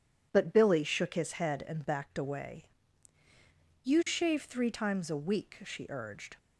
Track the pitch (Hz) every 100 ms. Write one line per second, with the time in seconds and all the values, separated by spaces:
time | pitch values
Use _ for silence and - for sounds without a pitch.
0 | _ _ _ 202 165 220 220 165 151 -
1 | 175 180 156 - 165 139 - 160 147 143
2 | - - 139 139 131 120 - _ _ _
3 | _ _ _ - - _ _ _ 254 311
4 | 339 - 339 302 - 247 240 - 208 196
5 | 165 147 151 208 - - 190 - - 135
6 | 110 104 - - _